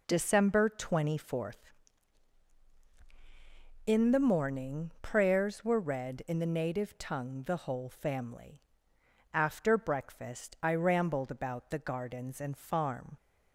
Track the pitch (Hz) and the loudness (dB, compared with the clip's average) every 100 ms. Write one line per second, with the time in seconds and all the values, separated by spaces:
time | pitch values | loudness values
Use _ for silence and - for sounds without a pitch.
0 | - 170 - 208 202 214 214 - - 165 | 0 0 4 4 6 4 2 0 -2 0
1 | 151 156 - 127 101 - - - _ _ | 0 -2 -4 -6 -6 -12 -20 -20 _ _
2 | _ _ _ _ _ _ - - _ - | _ _ _ _ _ _ -20 -20 _ -20
3 | - - - - - - - - - 220 | -20 -20 -20 -20 -20 -20 -20 -8 2 4
4 | 233 269 277 175 139 135 131 147 165 - | 6 6 6 4 2 -2 -6 -6 -8 -10
5 | - 214 190 190 202 - 220 233 160 131 | 0 2 4 4 2 -4 0 0 0 -4
6 | 127 131 - 165 165 165 165 175 208 - | -4 -10 -4 -2 0 0 0 -2 -6 -8
7 | - 139 127 135 131 135 - 127 127 - | -6 -6 -6 -8 -6 -6 -4 -6 -6 -6
8 | 151 135 120 120 - 147 _ _ _ _ | -4 -4 -6 -12 -18 -20 _ _ _ _
9 | _ _ _ 160 156 - 220 220 214 143 | _ _ _ 0 0 0 2 2 2 -2
10 | - - 120 123 - - 160 165 180 175 | -2 -14 -12 -12 -14 -4 0 2 4 2
11 | 175 147 135 135 131 123 _ 151 - 127 | 2 -2 -4 -6 -6 -6 _ -6 -4 -6
12 | 123 123 127 131 143 139 - 170 147 123 | -6 -8 -8 -6 -8 -8 -2 0 0 -4
13 | - - _ _ _ | -12 -18 _ _ _